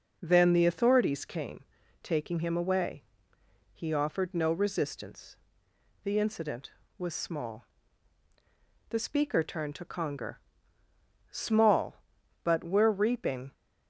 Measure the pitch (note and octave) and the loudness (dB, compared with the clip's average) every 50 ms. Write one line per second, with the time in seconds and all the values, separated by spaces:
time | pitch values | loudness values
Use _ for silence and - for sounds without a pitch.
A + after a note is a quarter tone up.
0 | _ _ _ _ - D#3 F3+ F3 F3 F3 F3 F3 E3+ F3 E3+ - A#3+ A#3+ C4 B3+ | _ _ _ _ 0 4 6 6 6 6 6 6 4 4 2 4 4 4 4 4
1 | G3+ D#3 C#3 - - - - E3+ C#3 - - - - _ _ _ _ _ _ _ | 4 2 -2 -4 -8 -8 -8 -8 -6 -6 -10 -14 -16 _ _ _ _ _ _ _
2 | - - E3+ D#3 D#3 - E3+ E3 D#3 E3+ E3+ F3 F3 F#3 F#3 F#3+ F#3 - - D3 | -6 -2 -2 -2 -2 -2 -4 -4 -2 -2 -2 -2 0 0 0 0 0 -4 -6 -10
3 | _ _ _ _ _ _ _ _ _ _ _ _ _ _ _ - E3 D#3+ D#3 D3 | _ _ _ _ _ _ _ _ _ _ _ _ _ _ _ -8 -4 -2 0 0
4 | D3 D3+ - - F#3 F3+ - E3+ D#3+ D#3+ E3 E3+ G3+ G3+ - F#3 D3 - - - | -2 -2 -2 -4 -4 -2 0 0 0 0 2 0 -2 -2 0 -2 -2 -2 -4 -14
5 | - G2 - - - - - _ _ _ _ _ _ _ _ _ _ _ _ _ | -14 -16 -16 -18 -20 -20 -20 _ _ _ _ _ _ _ _ _ _ _ _ _
6 | _ G3+ G3+ G#3 G#3 G#3+ - - D#3 D3+ A#2+ B2+ - - _ _ _ _ _ _ | _ -2 0 0 0 0 -2 -6 -6 -6 -6 -8 -10 -18 _ _ _ _ _ _
7 | F3+ F3 - - - - E3+ D3+ B2+ A2+ A2 A2+ _ _ _ _ _ _ _ _ | -6 -6 -4 -6 -8 -6 -6 -6 -6 -6 -8 -10 _ _ _ _ _ _ _ _
8 | _ _ _ _ _ _ _ _ _ _ _ _ _ _ _ _ _ _ - A3+ | _ _ _ _ _ _ _ _ _ _ _ _ _ _ _ _ _ _ -6 -4
9 | - - - C#4+ D4 C#4+ - F3 D#3+ - - E3 D3+ D3 D3 - F3 _ - F#3 | -4 -2 0 -2 0 2 0 0 0 0 -4 -6 -6 -6 -6 -10 -12 _ -6 -6
10 | E3 D3 C#3+ C3+ A#2+ G#2 - _ _ _ _ _ _ _ _ _ _ _ _ _ | -4 -4 -4 -6 -8 -10 -10 _ _ _ _ _ _ _ _ _ _ _ _ _
11 | _ _ _ _ _ _ - - - - A3 G#3+ A3 G#3+ F#3 A#2+ G2 A2 - _ | _ _ _ _ _ _ -12 -12 -4 0 2 4 6 6 4 4 0 -4 -10 _
12 | _ _ _ _ _ _ _ _ _ E3+ E3 E3 - E3+ F3+ G3+ A3 A3 G3+ F#3 | _ _ _ _ _ _ _ _ _ 0 0 0 0 0 2 4 4 4 2 2
13 | G#3 A#3 B3 - - D3+ C3 B2 B2+ C#3 _ _ _ _ _ _ _ | 0 0 0 -2 -2 -4 -4 -4 -8 -12 _ _ _ _ _ _ _